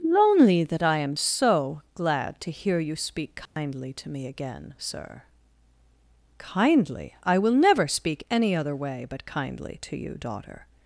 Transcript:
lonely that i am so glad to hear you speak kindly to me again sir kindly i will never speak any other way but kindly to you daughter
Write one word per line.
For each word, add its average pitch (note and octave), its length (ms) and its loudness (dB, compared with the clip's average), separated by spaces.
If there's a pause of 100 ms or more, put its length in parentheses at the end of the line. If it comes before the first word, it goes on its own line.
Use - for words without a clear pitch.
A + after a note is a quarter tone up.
lonely E4 600 6
that E3 200 -2
i D#3+ 140 4
am C#3+ 180 -2
so D3+ 680 0 (120)
glad D3 460 -2
to E3+ 120 -8
hear F3 280 -2
you D#3 160 -4
speak - 400 -8
kindly C3+ 580 -8
to - 160 -14
me C#3 160 -8
again C3+ 520 -10
sir - 460 -12 (1120)
kindly A3 760 0 (100)
i F#3 140 4
will A3 160 4
never C#4 340 6
speak - 420 -4
any A3+ 260 2
other D3 200 -2
way C3+ 340 -8
but - 160 -12
kindly C3 560 -8
to - 140 -10
you C3 240 -10
daughter - 480 -10 (180)